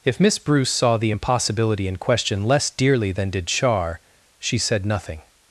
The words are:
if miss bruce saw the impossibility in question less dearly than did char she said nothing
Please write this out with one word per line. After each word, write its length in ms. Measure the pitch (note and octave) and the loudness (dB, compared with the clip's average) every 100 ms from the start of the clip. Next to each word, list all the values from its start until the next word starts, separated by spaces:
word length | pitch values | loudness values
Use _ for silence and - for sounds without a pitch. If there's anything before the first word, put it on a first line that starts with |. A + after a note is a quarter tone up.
if 160 | - - | -2 2
miss 200 | G3 - | 2 2
bruce 320 | - D3 B2+ | 0 2 2
saw 260 | - B2 A2+ | 2 2 2
the 140 | A2 | 0
impossibility 760 | G#2 - B2 - A2 A2 G#2 F#2+ | -2 0 0 0 0 0 0 -2
in 100 | F#2 | -4
question 480 | - A#2 - G2 | 0 0 0 -2
less 240 | G#2 C#3+ - | 2 2 0
dearly 420 | - C3 C3 G2+ | 0 2 2 0
than 200 | F#2 G2 | -2 -2
did 160 | F#2+ F2 | -4 -4
char 520 | - C3 G#2 E2+ E2 _ _ _ _ | -2 0 0 -2 -6 _ _ _ _
she 180 | - A#2 | -4 -2
said 260 | - A2 | 0 -2
nothing 380 | G2+ G#2 - D#2+ - _ _ | 0 -4 -6 -14 -16 _ _